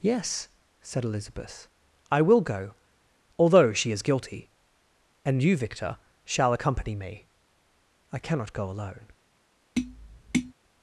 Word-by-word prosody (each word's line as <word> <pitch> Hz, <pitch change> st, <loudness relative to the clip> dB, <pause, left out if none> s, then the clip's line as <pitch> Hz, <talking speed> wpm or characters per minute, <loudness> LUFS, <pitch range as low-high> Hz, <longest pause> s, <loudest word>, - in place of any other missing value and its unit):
"Yes," 225 Hz, +4 st, -1 dB, 0.3 s
said 130 Hz, -2 st, -5 dB
Elizabeth, 105 Hz, -2 st, -9 dB, 0.4 s
"I 145 Hz, +2 st, +5 dB
will 230 Hz, +8 st, +8 dB
go, 100 Hz, -, -6 dB, 0.6 s
although 170 Hz, -6 st, +8 dB
she 105 Hz, +3 st, +1 dB
is 105 Hz, -2 st, -3 dB
guilty; 135 Hz, +1 st, -3 dB, 0.7 s
and 130 Hz, -1 st, +1 dB
you, 185 Hz, +5 st, +5 dB
Victor, 110 Hz, -9 st, -6 dB, 0.3 s
shall 125 Hz, -1 st, +2 dB
accompany 120 Hz, -3 st, -2 dB
me; 95 Hz, -3 st, -12 dB, 0.8 s
I 135 Hz, -, -6 dB
cannot 145 Hz, -7 st, -4 dB
go 100 Hz, -3 st, -6 dB
alone." 100 Hz, -1 st, -11 dB
125 Hz, 110 wpm, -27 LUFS, 105-160 Hz, 0.8 s, will